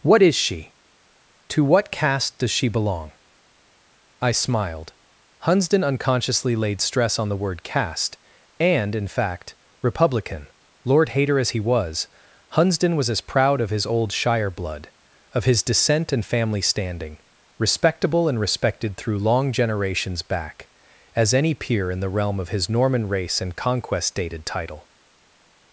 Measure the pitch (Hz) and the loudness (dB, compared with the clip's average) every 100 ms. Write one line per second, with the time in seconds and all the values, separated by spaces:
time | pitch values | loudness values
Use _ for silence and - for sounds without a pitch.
0 | 139 214 185 131 - 82 76 _ _ _ | 6 8 8 6 -2 -4 -10 _ _ _
1 | _ _ _ _ _ - 139 180 - - | _ _ _ _ _ 0 4 4 2 -2
2 | 147 135 - _ 120 - 123 110 104 87 | 0 0 -4 _ -2 0 0 0 -2 -4
3 | 78 - _ _ _ _ _ _ _ _ | -8 -18 _ _ _ _ _ _ _ _
4 | _ _ 123 117 - 117 95 80 80 _ | _ _ -2 0 0 0 -2 -6 -12 _
5 | _ _ _ _ - 190 175 196 147 131 | _ _ _ _ 0 2 4 2 2 0
6 | - 127 123 117 127 113 107 101 - 131 | 0 0 0 -2 0 0 0 -2 -2 0
7 | 117 - 107 98 98 87 - 143 95 82 | 0 0 -2 -2 -4 -6 -4 -2 -2 -4
8 | - - _ _ _ _ 175 151 104 107 | -6 -8 _ _ _ _ 2 2 0 -2
9 | 101 - 101 90 - - _ _ 123 - | -4 -2 -2 -4 -14 -20 _ _ -4 2
10 | 165 120 - 78 71 _ _ _ 120 143 | 2 2 -4 -12 -12 _ _ _ 2 2
11 | 151 135 143 139 123 113 104 123 85 80 | 4 0 2 2 0 -2 0 0 0 -6
12 | - _ _ _ _ - 180 165 175 165 | -10 _ _ _ _ 2 2 2 2 2
13 | 117 113 - 135 135 139 107 107 107 117 | 0 -4 -2 2 2 2 0 -2 0 -2
14 | 110 - 123 117 101 87 85 73 - _ | -2 -2 0 0 -2 -4 -8 -8 -14 _
15 | _ _ _ 120 117 117 - 110 - 151 | _ _ _ -2 2 2 2 0 2 0
16 | 165 131 - 120 110 104 - - 92 85 | 0 -2 0 0 0 0 -2 -2 -4 -6
17 | 80 76 _ _ _ _ 110 - 165 - | -10 -14 _ _ _ _ -2 2 2 2
18 | 170 165 170 120 104 - 120 - 110 98 | 0 2 2 0 -2 0 0 0 -8 -6
19 | - 104 107 123 139 123 117 107 98 92 | -2 0 2 2 2 0 0 0 -2 -2
20 | 95 87 - 90 78 - - _ _ _ | -4 -6 -4 -6 -6 -14 -20 _ _ _
21 | _ - 110 127 160 143 - 113 90 92 | _ 0 2 2 2 -2 0 0 0 -2
22 | 95 101 104 98 90 104 90 113 131 127 | -2 0 0 -2 -2 -4 0 2 2 2
23 | 104 98 87 - 92 - 127 127 - 92 | 0 -2 -2 -4 -4 -4 -2 -2 -2 -2
24 | - - 85 80 - 92 82 78 - _ | -2 -4 -6 -6 -8 -8 -8 -12 -18 _
25 | _ _ _ _ _ _ _ | _ _ _ _ _ _ _